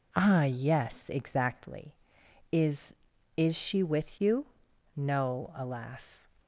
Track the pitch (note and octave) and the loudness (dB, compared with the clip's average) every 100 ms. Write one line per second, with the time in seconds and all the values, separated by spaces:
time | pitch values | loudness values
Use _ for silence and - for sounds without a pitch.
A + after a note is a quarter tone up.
0 | _ F3+ G3+ F#3 C#3+ B2+ C#3 D#3+ A2+ - | _ 2 6 6 4 2 2 2 0 -6
1 | - C3 - C#3 B2 - - - C#3+ _ | -6 -6 -2 0 0 -2 -14 -14 -16 _
2 | _ _ - _ _ E3 D#3 D3 - - | _ _ -20 _ _ 2 2 0 -8 -16
3 | _ _ _ - D#3+ E3 - G3 F3 D#3 | _ _ _ 0 0 0 -2 0 2 0
4 | - - G3+ A#3+ D4 _ _ _ _ - | -2 -2 2 2 -2 _ _ _ _ -6
5 | C#3 C#3 C3 B2+ - - B2+ B2 A#2 A#2 | 0 0 0 -2 -8 -8 -8 -8 -10 -12
6 | - - - _ | -12 -12 -16 _